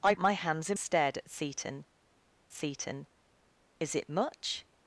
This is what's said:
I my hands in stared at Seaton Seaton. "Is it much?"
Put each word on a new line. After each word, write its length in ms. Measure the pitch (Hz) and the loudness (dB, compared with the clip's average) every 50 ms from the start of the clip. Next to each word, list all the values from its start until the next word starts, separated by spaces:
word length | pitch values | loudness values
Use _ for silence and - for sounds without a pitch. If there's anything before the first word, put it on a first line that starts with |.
| - | 6
I 120 | 196 208 | 4 4
my 160 | 180 180 196 202 | 6 4 4 4
hands 360 | 185 175 170 156 160 160 - | 4 0 0 0 0 0 -2
in 100 | 202 | -2
stared 400 | 190 - - - 165 147 139 - | -2 0 2 4 4 4 4 2
at 120 | - - - | -2 -10 -10
Seaton 560 | - - 156 143 135 - - - 139 139 151 _ _ _ _ _ _ _ _ _ _ _ _ _ | -6 -4 -4 -4 -4 -6 -6 -6 -8 -8 -12 _ _ _ _ _ _ _ _ _ _ _ _ _
Seaton. 560 | - - - 147 139 - - 147 135 139 147 _ _ _ _ _ _ _ _ _ _ _ _ _ _ _ | -8 -4 -4 -4 -4 -4 -6 -6 -6 -8 -10 _ _ _ _ _ _ _ _ _ _ _ _ _ _ _
"Is 140 | 165 - - | -4 -2 -2
it 140 | 147 - - | -4 -4 0
much?" 560 | 147 180 247 302 - _ - - - - - _ _ _ _ | 0 0 0 0 -2 _ -6 -6 -6 -6 -10 _ _ _ _